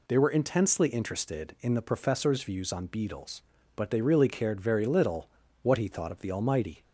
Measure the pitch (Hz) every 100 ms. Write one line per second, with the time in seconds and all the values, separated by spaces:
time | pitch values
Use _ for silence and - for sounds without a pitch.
0 | - 127 143 156 143 175 190 - 151 120
1 | 107 - - 78 78 - 123 117 - 117
2 | - 127 147 131 - 95 92 90 90 110
3 | 104 73 - - _ _ _ - 104 117
4 | 123 160 135 - 110 101 104 110 110 180
5 | 120 82 - _ _ _ 120 113 101 -
6 | 82 90 95 95 117 139 95 76 _